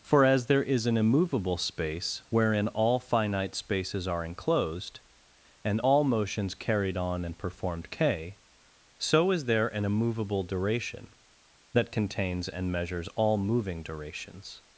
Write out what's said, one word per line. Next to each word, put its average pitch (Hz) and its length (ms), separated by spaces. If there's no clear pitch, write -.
For 143 240
as 131 220
there 139 160
is 120 220
an 117 120
immovable 110 600
space - 720
wherein 110 400
all 117 300
finite 101 560
spaces 95 520
are 85 180
enclosed, 87 760
and 107 160
all 139 240
motions 107 520
carried 98 420
on 90 280
and 85 120
performed; 85 540
k 92 460
so 170 340
is 165 140
there 113 220
an 104 180
immovable 104 580
duration, 98 680
that 117 180
contains 95 580
and 92 220
measures 87 380
all 107 280
moving 98 460
durations. 78 800